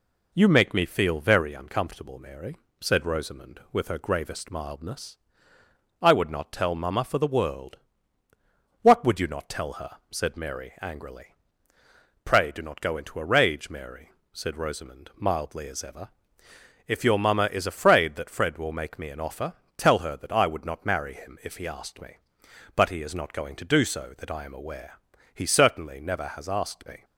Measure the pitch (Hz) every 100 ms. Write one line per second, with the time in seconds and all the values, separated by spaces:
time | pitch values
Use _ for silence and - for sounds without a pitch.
0 | _ _ _ - 208 139 101 98 87 -
1 | 92 80 92 104 76 69 71 - 90 -
2 | 73 65 67 69 95 170 _ _ - 92
3 | 80 80 73 69 64 - - 98 - 80
4 | - 87 76 73 - 80 73 73 82 135
5 | - - _ _ _ _ _ _ _ _
6 | 170 131 80 73 73 - 90 85 87 101
7 | 135 131 147 131 82 67 67 - _ _
8 | _ _ _ _ _ _ _ _ 226 226
9 | 127 95 82 71 - - 76 - 65 -
10 | _ - 82 85 80 64 65 - 92 76
11 | 71 62 - _ _ _ _ _ _ _
12 | _ _ - 113 78 - 78 80 90 78
13 | 71 - 80 131 110 73 - 73 64 64
14 | - _ _ - 82 76 80 73 69 65
15 | 65 _ 101 82 76 - 71 67 69 65
16 | 95 _ _ _ _ - - _ - 113
17 | 120 104 107 104 104 95 92 - 196 143
18 | 80 76 80 - 90 78 80 78 78 -
19 | 78 71 78 - 151 - _ - 165 113
20 | 82 71 - 110 90 78 82 82 104 90
21 | 69 67 - 64 - - 85 71 - -
22 | - - _ _ _ - - - 98 87
23 | 76 87 73 - 71 71 87 151 120 -
24 | 64 67 - 78 71 67 73 67 - -
25 | _ _ _ - 92 - 135 - 78 67
26 | 82 87 71 - 76 101 - - - -
27 | _